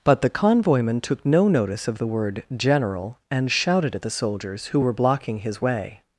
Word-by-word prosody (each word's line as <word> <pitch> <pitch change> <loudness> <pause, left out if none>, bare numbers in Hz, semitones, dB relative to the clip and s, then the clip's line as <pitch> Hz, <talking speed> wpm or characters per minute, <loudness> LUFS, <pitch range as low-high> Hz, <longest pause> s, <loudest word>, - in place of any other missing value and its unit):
But 140 -2 +5
the 130 - +2
convoyman 155 - +3
took 140 +3 -4
no 165 +8 +5
notice 105 - 0
of 115 -2 -4
the 115 - -2
word 110 -1 -3
"general" 120 -5 0
and 130 -2 -1
shouted 180 -4 +2
at - - -7
the 110 - -6
soldiers 105 -3 -5
who 145 - 0
were 125 -3 +1
blocking 125 -2 0
his 105 0 -7
way. 125 -2 -3
125 Hz, 195 wpm, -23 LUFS, 110-140 Hz, -, But